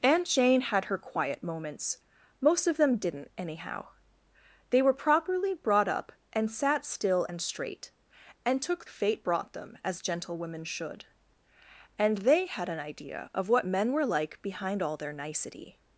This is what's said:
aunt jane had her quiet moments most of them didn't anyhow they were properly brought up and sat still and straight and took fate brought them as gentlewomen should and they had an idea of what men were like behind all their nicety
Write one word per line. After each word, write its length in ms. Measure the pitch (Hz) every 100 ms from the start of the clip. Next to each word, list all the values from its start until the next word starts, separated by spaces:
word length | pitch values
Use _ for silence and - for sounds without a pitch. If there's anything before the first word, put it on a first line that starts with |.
aunt 220 | 254 339
jane 360 | 359 - 247 254
had 240 | - 202
her 120 | - 208
quiet 460 | - - 143 -
moments 560 | 175 160 156 143 - - _ _ _ _
most 260 | 277 339
of 120 | 339 320
them 200 | 294 233
didn't 340 | 175 143 - -
anyhow 520 | 175 160 170 - - _ _ _ _ _ - _ _
they 100 | 254
were 140 | 269
properly 580 | 262 302 302 330 370 381
brought 340 | 370 226 208 202
up 240 | - - - _
and 160 | 220 220
sat 360 | 220 277 294
still 420 | - - 196 180 175
and 140 | 175
straight 500 | - - 139 - - _ _ - - - 240
and 160 | 262
took 240 | - 349 -
fate 340 | - 208 -
brought 300 | - 170 -
them 260 | - - -
as 180 | - 175
gentlewomen 640 | - 170 175 170 165 160
should 420 | 165 - 160 - - _ _ _ _ _ - - - -
and 220 | 214 208
they 260 | 208 330
had 240 | 370 - 180
an 100 | 160
idea 500 | 151 147 147 - -
of 160 | - 185
what 180 | 240 180
men 240 | 185 226
were 140 | 285
like 360 | 269 160 156 -
behind 400 | 202 190 190 202
all 140 | 160
their 180 | 156 147
nicety 680 | 147 147 151 - - - _ _